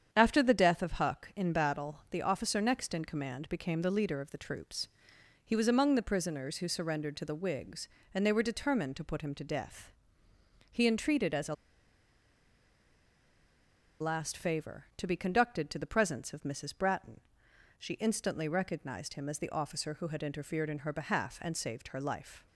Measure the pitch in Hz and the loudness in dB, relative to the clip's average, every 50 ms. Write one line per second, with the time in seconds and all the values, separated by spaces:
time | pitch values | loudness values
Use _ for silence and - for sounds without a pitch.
0 | _ _ _ 214 226 226 - 302 262 240 247 185 185 175 175 - 185 160 - - | _ _ _ 6 6 8 8 6 8 8 8 8 8 6 8 6 0 -4 0 2
1 | 160 139 - - - - - 202 190 175 160 165 151 143 143 147 147 147 156 - | 2 2 0 -2 -10 -12 -4 0 0 2 2 4 2 2 2 -2 -6 -8 -10 -12
2 | - _ - 175 - - 190 - 233 - - 208 208 240 254 - - - - 165 | -10 _ -4 -2 2 0 0 2 0 0 0 2 4 2 2 0 -2 -4 -4 -4
3 | 160 - - 147 139 135 123 131 160 - - 170 - 180 165 165 170 185 190 208 | -4 -4 -4 -4 -4 -4 -6 -8 -6 -6 -6 -4 -2 -2 0 2 2 2 2 2
4 | 214 175 151 139 139 - - - - - 147 - - _ - - - - _ _ | 0 0 -2 -6 -6 -8 -12 -14 -8 -8 -8 -8 -8 _ -8 -8 -8 -8 _ _
5 | - - - - - - _ _ _ - 220 214 226 233 240 254 285 285 285 247 | -20 -20 -20 -20 -20 -20 _ _ _ -2 0 2 4 4 4 4 4 4 4 2
6 | - - 208 185 165 175 156 139 131 139 - - 180 170 - - 170 165 156 151 | 2 0 -2 0 0 -2 -4 -6 -6 -6 -6 -4 -4 -4 -2 -2 -2 -2 -2 -2
7 | 151 151 143 - 165 147 151 156 190 185 151 120 87 95 - - - - - - | -4 -4 -6 -6 -6 -6 -6 -4 -2 -2 -2 -4 -6 -10 -12 -14 -14 -16 -16 -20
8 | - _ - 190 202 214 214 220 214 233 220 - - 285 277 226 151 131 139 - | -20 _ -2 2 2 4 4 4 2 0 -2 -2 0 2 2 2 0 -2 -4 -8
9 | 160 - 160 147 156 147 143 - 147 143 156 135 - - - - - - - _ | -6 -6 -4 -4 -4 -6 -6 -6 -6 -4 -4 -4 -4 -6 -12 -18 -18 -20 -20 _
10 | _ _ _ _ _ - _ _ _ _ _ _ - _ - - 240 233 226 214 | _ _ _ _ _ -20 _ _ _ _ _ _ -20 _ 2 4 4 4 4 2
11 | - - 302 269 208 165 208 196 - - 151 _ _ _ _ _ _ _ _ _ | 2 2 2 4 2 2 0 0 -2 -4 -6 _ _ _ _ _ _ _ _ _
12 | _ _ _ _ _ _ _ _ _ _ _ _ _ _ _ _ _ _ _ _ | _ _ _ _ _ _ _ _ _ _ _ _ _ _ _ _ _ _ _ _
13 | _ _ _ _ _ _ _ _ _ _ _ _ _ _ _ _ _ _ _ _ | _ _ _ _ _ _ _ _ _ _ _ _ _ _ _ _ _ _ _ _
14 | 160 160 160 160 156 - - - - 180 160 156 - - - - - - _ - | -2 0 0 0 -2 -4 -8 -2 0 0 0 0 -2 -6 -14 -14 -18 -18 _ -8
15 | - 180 180 - - 185 180 233 240 240 - - 151 - - 156 151 - - 220 | -2 -2 -2 0 0 4 6 6 4 6 2 -4 -4 -4 -4 -6 -6 2 4 4
16 | 214 170 156 117 - - - 151 - 139 143 - - 143 - _ 190 190 190 - | 4 4 0 -6 -6 -10 -12 -6 -6 -6 -6 -6 -8 -10 -4 _ 2 2 2 0
17 | - - 113 - _ _ _ _ _ _ _ - - _ _ _ - - - - | -4 -12 -20 -20 _ _ _ _ _ _ _ -20 -20 _ _ _ -8 -8 -4 0
18 | 220 226 214 - - 196 - - 160 151 156 185 185 - 175 147 - 139 123 90 | 0 0 0 2 -2 -2 -2 -2 -2 0 0 0 0 -2 -4 -6 -4 -8 -8 -6
19 | - - - 151 139 143 151 - 175 - - 160 147 - - 147 - 156 151 - | -8 -8 -8 -6 -6 -6 -4 -4 -6 -4 -2 -4 -4 -4 -6 -6 -6 -6 -6 -4
20 | 175 160 160 151 151 147 147 151 139 - 170 156 156 151 151 143 135 151 143 160 | -4 -4 -4 -4 -4 -4 -6 -6 -6 -4 -2 -2 -2 -2 -4 -4 -6 -6 -6 -6
21 | 143 - 214 156 101 113 - - - 170 160 - - 131 113 120 - - - 131 | -2 0 0 0 0 -4 -8 -8 -6 -6 -4 -4 -4 -4 -6 -8 -10 -10 -8 -4
22 | 139 143 117 78 - - - - - _ _ | -4 -4 -4 -4 -8 -16 -20 -20 -20 _ _